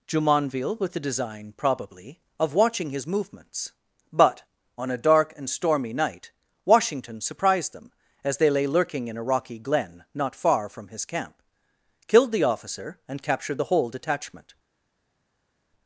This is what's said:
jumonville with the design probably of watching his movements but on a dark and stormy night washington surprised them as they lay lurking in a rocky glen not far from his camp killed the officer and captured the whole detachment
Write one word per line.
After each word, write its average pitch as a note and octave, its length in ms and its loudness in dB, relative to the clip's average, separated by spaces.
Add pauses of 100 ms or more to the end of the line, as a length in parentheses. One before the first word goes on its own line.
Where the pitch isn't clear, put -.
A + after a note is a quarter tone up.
jumonville D3 720 0
with F3+ 140 -4
the E3+ 60 -6
design A2+ 560 -6
probably A#2 640 -4 (200)
of D#3 140 0
watching F#3+ 360 2
his C3 180 -6
movements - 640 -8 (400)
but D#3 320 4 (340)
on B2+ 120 -6
a B2+ 80 -2
dark D#3 400 4
and C3+ 120 -8
stormy C#3 440 -2
night C3 380 -4 (340)
washington C#3 560 2
surprised F#3+ 500 0
them - 200 -18 (320)
as C#3 140 -2
they D#3 120 4
lay C#3 180 2
lurking C#3+ 400 0
in A2+ 100 -8
a A#2 60 -6
rocky B2+ 340 -2
glen A2 560 -4
not C#3+ 220 -4
far A#2+ 340 0
from G#2 200 -16
his A2 160 -8
camp - 360 -8 (680)
killed A#3+ 240 6
the G#3 120 0
officer A#2 640 -4
and C#3 160 -8
captured C#3 360 -4
the C#3+ 80 -2
whole C#3+ 240 2
detachment - 640 -8 (1300)